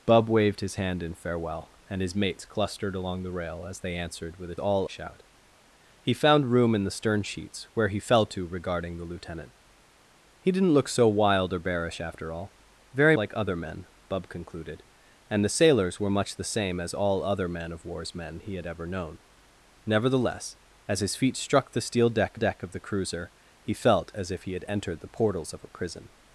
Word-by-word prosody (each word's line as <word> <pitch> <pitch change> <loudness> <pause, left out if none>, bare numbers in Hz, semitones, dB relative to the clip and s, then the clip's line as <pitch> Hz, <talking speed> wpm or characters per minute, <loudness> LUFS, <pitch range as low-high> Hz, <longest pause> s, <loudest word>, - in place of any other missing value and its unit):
Bub 115 -1 +7
waved 105 -2 +4
his 95 -1 -4
hand 90 -3 -3
in 85 0 -6
farewell, 85 -2 -7 0.2
and 95 -1 -4
his 95 -1 -3
mates 100 -2 -1
clustered 100 -2 -3
along 90 0 -5
the 90 - -7
rail 85 -2 -7
as 95 - -10
they 90 -2 -5
answered 85 -1 -7
with 90 -2 -12
a 85 - -9
all 100 -1 +1
shout. - - -12 0.8
He 125 - +2
found 150 0 +6
room 120 -2 +6
in 100 -2 +2
the 95 - -2
stern 105 +2 0
sheets, 100 - -9
where 110 -2 +3
he 105 +1 -3
fell 115 0 +5
to 95 -3 -7
regarding 85 -1 -5
the 85 - -10
lieutenant. 85 0 -12 0.9
He 190 - +3
didn't 185 -4 +5
look 140 -1 +5
so 120 -2 +6
wild 100 -3 +4
or - - 0
bearish 85 -1 -3
after 80 -1 -8
all, 85 - -10 0.4
very 155 +4 +8
like 105 - -2
other 105 -4 -1
men, 80 -2 -9 0.2
Bub 95 -2 -4
concluded, 85 -1 -12 0.4
and 105 -1 +2
the 105 - +2
sailors 105 - +5
were 100 -1 0
much 100 0 0
the - - -7
same 95 -5 -1
as 85 0 -5
all 100 -1 +1
other 95 -2 0
man 85 -1 -7
of 85 -1 -13
war's - - -8
men 85 -1 -10
he 105 -3 -10
had 90 -2 -8
ever 85 0 -8
known. 90 -3 -7 0.7
Nevertheless, 120 +3 +1 0.3
as - - 0
his 100 -3 0
feet 130 -1 +2
struck 140 -2 +2
the 120 - -1
steel 120 +1 +3
deck 110 -5 0
deck - - -1
of - - -9
the - - -9
cruiser, 95 -3 -5 0.3
he - - -4
felt - - +4
as - - -6
if - - -6
he 95 - -7
had 90 - -6
entered 100 -6 -4
the - - -14
portals - - -1
of - - -14
a - - -16
prison. - - -9
95 Hz, 205 wpm, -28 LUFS, 85-110 Hz, 0.9 s, very